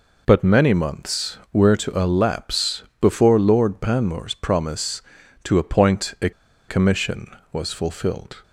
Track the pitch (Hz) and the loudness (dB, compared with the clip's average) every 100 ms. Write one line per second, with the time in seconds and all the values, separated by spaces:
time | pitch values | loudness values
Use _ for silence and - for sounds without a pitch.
0 | _ _ - 101 92 107 147 90 78 - | _ _ 2 4 6 4 4 0 -2 -8
1 | - - - - _ 107 101 104 - - | -10 -8 -10 -14 _ 2 4 4 -2 -2
2 | 90 90 110 - - - - - - _ | 0 0 0 -2 -8 -6 -6 -8 -16 _
3 | 104 - 117 113 101 113 113 98 107 123 | 0 4 4 6 4 2 0 -4 -4 -2
4 | 104 80 - - - 90 78 76 - - | -4 -6 -10 -10 -2 -2 -2 -8 -10 -10
5 | _ - _ _ - 92 - - 98 95 | _ -20 _ _ -2 -2 0 2 2 2
6 | - - 90 _ _ _ _ 95 95 95 | -6 -6 -8 _ _ _ _ 0 0 0
7 | - - - - _ 80 - - 82 - | -6 -10 -14 -20 _ -10 -10 -8 -8 -6
8 | 95 - - - _ | -6 -6 -14 -20 _